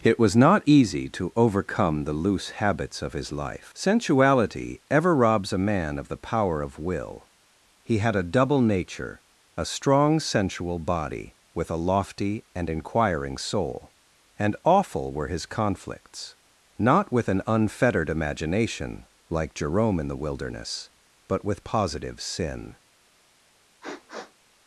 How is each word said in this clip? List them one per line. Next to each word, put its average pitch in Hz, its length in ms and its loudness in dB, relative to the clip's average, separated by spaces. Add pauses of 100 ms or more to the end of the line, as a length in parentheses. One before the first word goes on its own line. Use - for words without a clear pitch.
It 113 140 6
was 107 180 4
not 156 300 8
easy 92 440 4
to 90 260 -6
overcome 95 680 2
the 76 140 -4
loose 92 320 -2
habits 76 520 -4
of 69 100 -8
his 71 180 -8
life. 71 440 -8
Sensuality 131 1040 2 (100)
ever 165 260 4
robs 110 380 2
a 95 60 0
man 90 400 0
of 67 80 -10
the 67 100 -8
power 92 460 -2
of 71 160 -10
will. 76 500 -6 (540)
He 113 160 0
had 110 160 0
a 95 80 2
double 127 380 2
nature, 87 600 -2 (340)
a 82 100 -4
strong 147 540 2
sensual 90 600 -2
body, 76 560 -4 (180)
with 82 160 -4
a 87 60 -4
lofty 98 680 -2 (100)
and 87 120 -4
inquiring 80 680 -2
soul. - 540 -4 (480)
And 104 160 0 (100)
awful 151 480 2
were 73 140 -4
his 82 180 -6
conflicts, - 920 -6 (440)
not 147 320 2
with 120 180 0
an 95 160 0
unfettered 110 640 2
imagination, 78 960 -4 (240)
like 80 240 -4
Jerome 92 460 0
in 73 80 -4
the 69 100 -6
wilderness, 64 720 -8 (380)
but 95 180 -2
with 101 220 -4
positive 73 560 -4
sin. 65 560 -8 (1900)